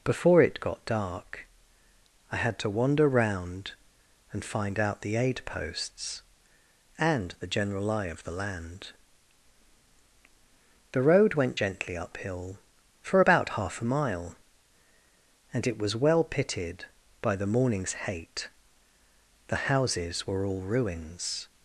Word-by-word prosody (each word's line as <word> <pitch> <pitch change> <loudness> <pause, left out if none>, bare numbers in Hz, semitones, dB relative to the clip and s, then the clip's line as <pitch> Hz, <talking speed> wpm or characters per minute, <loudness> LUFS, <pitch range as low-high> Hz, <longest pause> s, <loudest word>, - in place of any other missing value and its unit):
Before 170 -1 +7
it - - +3
got - - -5
dark 100 -6 -5 0.8
I - - -3
had - - 0
to 110 - -2
wander 140 +8 +4
round 100 -7 0 0.6
and - - -7
find 100 -2 -4
out 105 -2 0
the 105 +2 -3
aid 125 +2 0
posts, - - -6 0.7
and 155 - +1
the - - -8
general 100 +1 -2
lie 105 -2 -1
of 80 -1 -10
the - - -9
land. 90 -1 -8 2.0
The 130 - +2
road 185 +5 +7
went 135 -4 +1
gently 95 -3 -2
uphill 90 +2 -9 0.4
for 190 - +5
about 185 -2 +7
half 105 -4 -4
a 115 - -4
mile, 120 - -2 1.2
and - - -2
it 120 -4 -1
was 105 +1 -1
well 160 +6 +5
pitted 95 - -4 0.4
by - - +2
the 100 +1 -4
morning's 110 -4 0
hate. 85 -5 -6 1.0
The - - -1
houses 105 -11 0
were 95 0 -2
all 95 -1 -3
ruins. 90 -6 -3
105 Hz, 125 wpm, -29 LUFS, 90-130 Hz, 2.0 s, Before